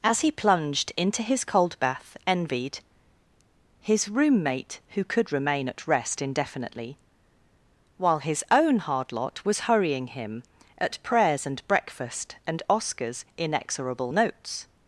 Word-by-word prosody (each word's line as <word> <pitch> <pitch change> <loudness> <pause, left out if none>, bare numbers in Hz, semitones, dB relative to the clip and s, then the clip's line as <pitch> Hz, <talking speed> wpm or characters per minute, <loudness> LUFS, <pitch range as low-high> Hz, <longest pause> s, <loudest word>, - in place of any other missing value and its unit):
As 225 +1 +4
he 315 - +4
plunged 175 - +2
into 195 +6 +1
his 255 +3 0
cold 180 -5 +3
bath 130 0 -2
envied 160 -8 -1 1.0
his 215 0 +2
room 270 0 +4
mate, 130 -4 -4
who 200 - -2
could 230 +1 0
remain 140 -2 0
at - - -10
rest - - +1
indefinitely, 135 -2 -5 1.0
while 170 -4 +3
his 150 0 -2
own 285 -5 +6
hard 135 -7 -3
lot 115 +9 -6
was 210 +1 +2
hurrying 165 - +2
him 115 -2 -9 0.4
at - - -2
prayers 215 - +3
and 135 -2 -6
breakfast - - -2
and 165 +1 -3
Oscar's 160 - -1
inexorable 130 -6 -3
notes. - - -1
155 Hz, 135 wpm, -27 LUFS, 130-210 Hz, 1.0 s, own